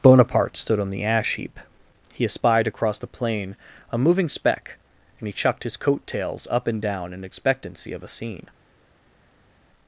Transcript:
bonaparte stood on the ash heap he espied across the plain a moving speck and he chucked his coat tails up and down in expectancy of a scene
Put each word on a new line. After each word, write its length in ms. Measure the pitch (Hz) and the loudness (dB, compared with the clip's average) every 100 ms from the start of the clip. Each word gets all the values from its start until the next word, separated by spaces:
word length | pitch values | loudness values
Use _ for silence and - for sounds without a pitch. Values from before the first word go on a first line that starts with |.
bonaparte 560 | 131 127 117 117 101 - | 10 8 6 2 0 -4
stood 220 | - 104 | -2 -2
on 100 | 98 | 0
the 140 | 98 | -4
ash 320 | 104 113 - | 0 0 0
heap 240 | - - - - _ - _ _ | -6 -10 -14 -20 _ -20 _ _
he 140 | - | -4
espied 420 | 113 - 120 113 113 | -2 2 2 4 0
across 300 | - 113 104 | -2 -2 -2
the 100 | - | -10
plain 500 | - 117 110 95 98 - - - | -4 -4 -2 -6 -12 -20 -20 -6
a 60 | 117 | 0
moving 300 | 139 180 170 | 2 2 0
speck 500 | - 123 120 - - _ _ _ _ | 0 0 -2 -8 -20 _ _ _ _
and 80 | 107 | -8
he 40 | |
chucked 320 | - 131 - | -2 -2 -2
his 120 | - - | -6 -2
coat 260 | - - - | 0 -2 -4
tails 420 | 107 92 - - | -6 -4 -6 -2
up 180 | 120 120 | -2 0
and 120 | 110 | -2
down 320 | 104 98 90 | -4 -4 -8
in 120 | 90 | -10
expectancy 680 | 95 - 135 131 - 98 - | -12 -2 -2 -2 -6 -10 -10
of 100 | 87 | -10
a 60 | - | -8
scene 380 | - 117 90 - _ _ _ _ _ _ _ _ _ _ _ _ _ | -8 -6 -10 -14 _ _ _ _ _ _ _ _ _ _ _ _ _